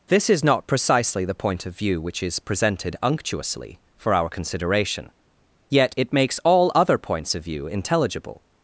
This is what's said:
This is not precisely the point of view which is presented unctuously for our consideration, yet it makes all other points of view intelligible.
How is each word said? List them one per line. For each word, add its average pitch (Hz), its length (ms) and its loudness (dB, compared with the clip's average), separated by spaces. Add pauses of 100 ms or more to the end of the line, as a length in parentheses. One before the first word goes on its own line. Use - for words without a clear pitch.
This 202 220 2
is 165 140 4
not 139 240 2
precisely 123 580 2
the 95 100 -4
point 95 300 -4
of 90 120 -10
view 95 240 0
which 85 200 -6
is 92 180 -4
presented 98 600 -2
unctuously 80 800 -4 (160)
for - 180 0
our 85 160 2
consideration, 87 840 -2 (560)
yet 135 280 2
it 127 180 -2
makes 135 260 0
all 180 340 4
other 151 240 4
points 82 380 -4
of 80 80 -6
view 76 240 -6
intelligible. 104 760 -2 (200)